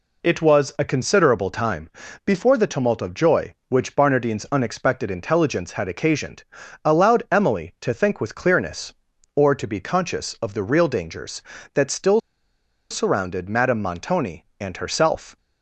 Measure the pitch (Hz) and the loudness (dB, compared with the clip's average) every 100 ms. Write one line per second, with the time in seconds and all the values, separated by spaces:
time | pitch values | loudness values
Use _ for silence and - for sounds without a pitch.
0 | _ _ 175 165 156 147 139 - 143 135 | _ _ -2 2 4 4 4 -4 -2 -2
1 | 120 208 156 107 95 - 113 80 80 - | 2 4 4 4 0 -2 -4 -4 -10 -20
2 | - - - 190 240 262 202 143 123 110 | -20 -8 -2 2 4 4 2 0 0 0
3 | 95 90 160 113 82 _ _ 127 - - | -4 0 2 2 0 _ _ 0 0 2
4 | 143 131 117 107 - 143 117 - 135 131 | 4 2 0 -4 -2 -2 -2 0 -2 -2
5 | 104 90 - 165 156 101 87 - 95 - | -6 -6 -2 0 0 -2 -6 -8 -8 -2
6 | 160 147 78 - _ - - - - 156 | 0 0 -4 -14 _ -20 -20 -4 0 4
7 | 202 233 - 196 180 98 78 _ - 117 | 4 2 2 2 2 -2 -6 _ -6 0
8 | 208 202 110 - 180 175 85 - - _ | 0 0 -8 -2 0 0 0 -10 -16 _
9 | _ _ _ - 143 139 107 101 - 180 | _ _ _ 2 2 2 -4 -6 -2 -2
10 | 180 71 - - 113 104 98 151 170 120 | -2 -6 -8 -8 -6 -6 0 2 2 -2
11 | 82 80 64 - - - - - 139 - | -6 -12 -12 -14 -16 -20 -4 -2 0 0
12 | 185 214 _ _ _ _ _ _ _ - | 2 0 _ _ _ _ _ _ _ -6
13 | 214 117 92 92 90 113 127 113 95 87 | 0 0 0 -6 -2 0 2 0 -2 -6
14 | - 180 107 80 _ _ 98 87 - - | -2 -2 -2 -8 _ _ -10 -8 -8 0
15 | 160 - - _ _ _ | 0 0 -8 _ _ _